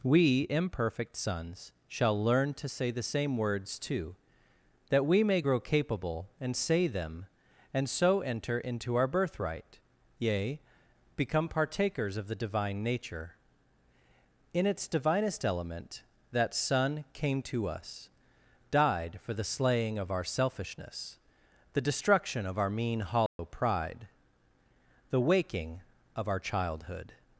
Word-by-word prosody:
We, 140 -1 +6
imperfect 130 -8 -1
sons, 85 -3 -5
shall 105 -3 +1
learn 135 +5 +4
to 145 0 -7
say 125 -1 -2
the 120 0 -4
same 145 +1 0
words 105 -2 -1
too: 90 +3 -4 0.7
that 140 0 +4
we 190 +7 +6
may 195 -4 +4
grow 135 -6 +3
capable 95 - -1
and 125 -2 -3
say 165 +7 +3
them, 85 - -6 0.5
and 135 0 0
so 185 +8 +4
enter 120 - -2
into 120 0 -4
our 130 +2 +5
birthright, 155 - -2 0.4
yea, 115 +6 0 0.5
become 155 +3 +1
partakers 155 - 0
of 110 -2 -5
the 110 - -4
divine 105 -3 -2
nature 115 -9 -4 1.2
in 175 +3 +3
its 200 - 0
divinest 165 +6 +1
element, 85 -2 -4 0.3
that 120 -2 +2
Son 140 +3 +2
came 135 -3 0
to 120 -5 -3
us - - -9 0.6
died 105 - +3
for 115 - -5
the 110 0 -3
slaying 115 0 +1
of 95 -2 -4
our 90 -2 -1
selfishness, 130 -6 -3 0.5
the - - +2
destruction 145 - +3
of 95 +2 -4
our 100 -1 +3
mean 115 +2 -1
hollow 105 -3 0
pride, - - -2 1.0
the 130 - +3
waking 95 - +1 0.3
of 110 -2 -4
our 95 -2 0
childhood. 90 -3 -4
120 Hz, 130 wpm, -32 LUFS, 100-145 Hz, 1.2 s, We